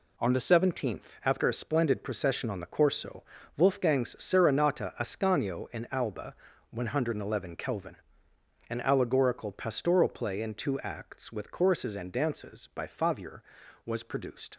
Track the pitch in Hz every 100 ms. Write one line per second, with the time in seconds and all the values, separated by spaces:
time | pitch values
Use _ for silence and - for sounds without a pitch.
0 | _ _ 120 127 - 170 185 - 131 101
1 | - - 131 135 135 113 - 160 156 123
2 | - 123 139 - 113 95 85 - 151 -
3 | - - _ - - - 185 - 170 139
4 | 117 - - 185 170 135 147 - 101 -
5 | 120 - 190 175 101 87 - 113 117 135
6 | 117 - - - - - _ 117 117 143
7 | 117 107 101 107 87 85 - 107 92 90
8 | _ _ _ _ _ _ - 120 131 139
9 | 120 131 131 120 107 - 117 - - 180
10 | 131 - 110 98 110 107 147 135 104 82
11 | - - - 110 - - 185 170 117 101
12 | 90 110 156 - - - - - 80 -
13 | 170 123 85 113 _ - - - - 113
14 | - 131 90 - -